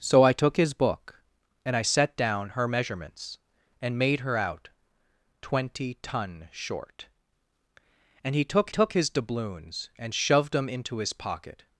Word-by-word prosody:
So 130 -3 +9
I 130 -1 +8
took 145 +2 +2
his 165 -5 +4
book - - -1 0.4
and 130 -1 -1
I 115 - +2
set 145 +4 +4
down 105 -4 0
her 120 +3 -2
measurements 120 - -4 0.4
and 120 0 -3
made 135 +2 +3
her 125 -3 -1
out - - -3 0.7
twenty 130 -1 -3
ton 85 -7 -6
short, - - -8 1.2
and 135 - -2
he 145 0 +3
took 205 +6 +2
took 215 +1 +2
his 170 -7 +3
doubloons 110 - -5
and 115 -2 -8
shoved 145 +4 +4
'em 135 -3 +1
into 125 -2 -6
his 105 - -2
pocket. - - -9
125 Hz, 155 wpm, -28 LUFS, 115-145 Hz, 1.2 s, So